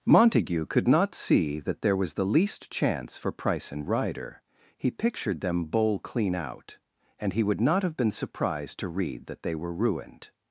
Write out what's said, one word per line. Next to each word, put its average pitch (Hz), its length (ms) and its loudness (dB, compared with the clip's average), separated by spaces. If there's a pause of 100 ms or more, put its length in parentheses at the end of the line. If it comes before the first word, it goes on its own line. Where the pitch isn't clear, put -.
Montague 113 600 6
could 95 220 2
not 165 260 4
see 76 460 2
that 82 220 -4
there 101 140 2
was 95 180 -2
the 98 120 0
least 156 460 0
chance 73 460 -2
for - 140 -4
Price 87 400 -4
and 73 160 -6
Ryder; 80 540 -4 (340)
he - 140 -2
pictured 113 520 -2
them 87 240 0
bowl 107 340 2
clean 101 340 -2
out, 71 440 -8 (420)
and 98 140 -4
he 110 100 0
would 98 180 2
not 165 220 2
have 170 120 -2
been 117 140 2
surprised 82 680 -4
to 95 80 -4
read 80 400 -4
that 73 160 -10
they 87 100 -2
were 82 180 -4
ruined. 82 600 -4 (180)